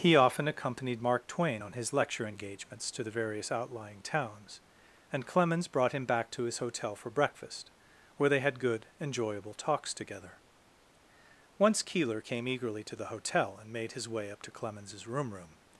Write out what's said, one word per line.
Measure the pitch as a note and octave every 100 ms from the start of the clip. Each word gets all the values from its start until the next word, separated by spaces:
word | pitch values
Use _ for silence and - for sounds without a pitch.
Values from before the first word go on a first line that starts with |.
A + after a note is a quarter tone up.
He | F3
often | D#3 B2+ - D3
accompanied | - C3 A#2+ B2+ A#2
Mark | A#2+ B2 -
Twain | - E3+ A2
on | G#2
his | B2 A2+
lecture | C#3 A#2+ - A2
engagements | G2+ G2+ G2 - A2 -
to | -
the | A2
various | A2+ A2 G#2+ -
outlying | B2 B2+ A#2+ G#2+ G2+
towns, | - D#3 A#2+ G#2 G#2 - _ - - - -
and | C#3 -
Clemens | F3+ E3+ E3 F3
brought | C3+ B2
him | C#3+ B2+
back | A#2 A2+
to | -
his | A#2+ -
hotel | A#2+ - A2+ G#2
for | A#2+
breakfast, | A2 C#3 - - - - _ - - - -
where | C#3+
they | C#3
had | C#3 B2+
good, | B2 A2+ - _
enjoyable | D3 B2 A2 G2+ G#2 G#2
talks | - C#3+ - -
together. | A2 G2 F#2 - _ _ _ _ _ _ _ - - - - -
Once | G#3 G#3
Keeler | - F#3 C3 G#2+
came | - A#2+ B2+
eagerly | B2+ A#2+ G#2+
to | G#2 -
the | G#2
hotel | A2 - F3 G#2+ G2
and | A2
made | A#2 A2+
his | C3 A#2
way | A2 G2+
up | G#2
to | -
Clemens's | - A#2 G#2 G2+ G#2 A2+
room | C3 C3
room. | G2 E2+ D#2 _